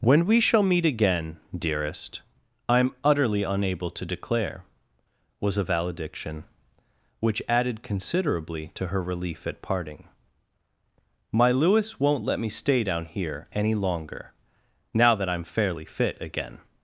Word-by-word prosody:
"When 140 Hz, +8 st, +6 dB
we 225 Hz, +4 st, +6 dB
shall 225 Hz, -2 st, +5 dB
meet 180 Hz, -3 st, +3 dB
again, 95 Hz, -, +1 dB, 0.2 s
dearest, 75 Hz, -3 st, -3 dB, 0.4 s
I 120 Hz, +1 st, +5 dB
am 125 Hz, +1 st, +2 dB
utterly 140 Hz, -9 st, +3 dB
unable 95 Hz, -3 st, -1 dB
to -, -, -6 dB
declare," 95 Hz, +5 st, -3 dB, 0.7 s
was 100 Hz, 0 st, 0 dB
a -, -, +2 dB
valediction 85 Hz, -3 st, -4 dB, 0.7 s
which 110 Hz, -1 st, 0 dB
added 120 Hz, -1 st, +1 dB
considerably 90 Hz, -, -2 dB
to 95 Hz, -, -4 dB
her 95 Hz, +1 st, -2 dB
relief 90 Hz, -2 st, -5 dB
at -, -, -5 dB
parting. 85 Hz, -6 st, -5 dB, 1.2 s
"My 120 Hz, +2 st, +5 dB
Lewis 205 Hz, -, +3 dB
won't 145 Hz, -1 st, +2 dB
let -, -, 0 dB
me 115 Hz, -, -2 dB
stay 125 Hz, +3 st, +2 dB
down 85 Hz, -5 st, -2 dB
here 80 Hz, -4 st, -5 dB
any 110 Hz, +1 st, +1 dB
longer, 90 Hz, -6 st, -4 dB, 0.6 s
now 120 Hz, 0 st, +7 dB
that 95 Hz, -2 st, -3 dB
I'm 85 Hz, -1 st, -2 dB
fairly 90 Hz, -5 st, -1 dB
fit -, -, -2 dB
again. -, -, -6 dB
100 Hz, 140 wpm, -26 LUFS, 85-125 Hz, 1.2 s, now